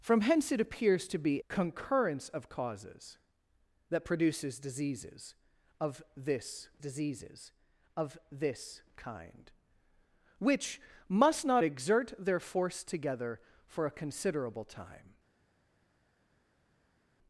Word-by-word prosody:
From 230 -1 +6
hence 305 +5 +5
it 275 - +2
appears 200 -5 +3
to 190 - -1
be 150 -5 +1
Concurrence 180 - +1
of 155 - -8
Causes, 105 - -8 0.7
that 170 -1 0
produces 160 -6 +1
Diseases 140 -1 -6 0.4
of 155 0 -3
this 135 -4 -4
Diseases 145 -1 -7 0.4
of 160 -1 -3
this 140 -4 -4
Kind; - - -14 0.9
which 275 0 +2 0.3
must 300 +11 +6
not 250 -6 +6
exert 205 - +3
their 185 -2 +1
Force 180 0 -2
together 130 -9 -4 0.3
for 160 -3 -2
a - - -2
considerable 145 - -3
time. - - -17
160 Hz, 100 wpm, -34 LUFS, 140-195 Hz, 0.9 s, From